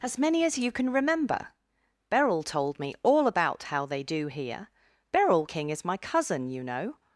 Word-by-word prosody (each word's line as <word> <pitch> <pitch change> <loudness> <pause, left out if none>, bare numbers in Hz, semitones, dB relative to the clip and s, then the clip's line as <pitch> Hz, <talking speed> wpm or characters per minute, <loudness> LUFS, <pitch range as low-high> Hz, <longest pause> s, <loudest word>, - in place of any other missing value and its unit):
"As 250 0 -4
many 320 +4 +3
as 320 -4 +2
you 245 -1 0
can 255 0 -1
remember. 285 +2 +1 0.6
Beryl 220 - +3
told 145 -2 -3
me 140 -1 -6
all 280 +2 +6
about 175 -7 +1
how 140 -1 -1
they 140 -1 -5
do 150 +2 -3
here; 145 - -8 0.4
Beryl 365 - +5
King 150 -1 -5
is 155 +3 -6
my 180 +2 0
cousin, 190 - -1
you 130 0 -7
know." 160 - -6
175 Hz, 185 wpm, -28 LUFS, -, 0.6 s, all